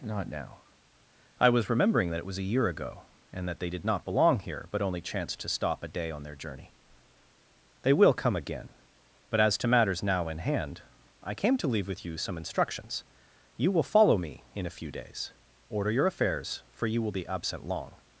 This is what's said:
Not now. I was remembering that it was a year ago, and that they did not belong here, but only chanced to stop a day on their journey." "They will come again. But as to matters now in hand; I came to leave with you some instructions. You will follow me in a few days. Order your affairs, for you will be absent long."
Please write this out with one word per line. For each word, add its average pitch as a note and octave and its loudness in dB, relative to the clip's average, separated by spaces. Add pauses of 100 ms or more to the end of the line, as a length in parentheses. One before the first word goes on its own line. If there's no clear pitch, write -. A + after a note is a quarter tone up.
Not G#2+ -4
now. C2+ -10 (760)
I B2 8
was A#2+ 2
remembering B2 4
that E2 -2
it - -8
was F#2+ -6
a F#2+ -4
year A#2 2
ago, D#2+ -6 (280)
and F2+ -4
that F2 -6
they F2 -2
did F2 -6
not G2+ 0
belong C3 2
here, - -8
but G2+ -2
only F#2 -2
chanced F2 -6
to F#2 -8
stop E2+ -2
a E2+ -8
day E2 -4
on D2 -6
their D2 -10
journey." C#2+ -12 (1080)
"They C#3 4
will E3 8
come A#2 2
again. D2 -4 (600)
But A2 2
as G#2+ 4
to - 0
matters A2+ 4
now F#2 0
in D#2+ -4
hand; E2+ -4 (400)
I G#2 -6
came B3+ 2
to F3+ -2
leave G#2+ 0
with F#2+ -6
you D#2+ -6
some F2+ -4
instructions. - -4 (520)
You D3 2
will E3+ 2
follow F#3+ 6
me D#2+ -6 (120)
in F#2+ -2
a E2+ -6
few D2+ -6
days. - -10 (360)
Order G#2 0
your C3+ 2
affairs, E2+ -2
for - -4
you A2+ 0
will A2 -2
be F#2+ -4
absent E2+ -6
long." D2+ -6 (180)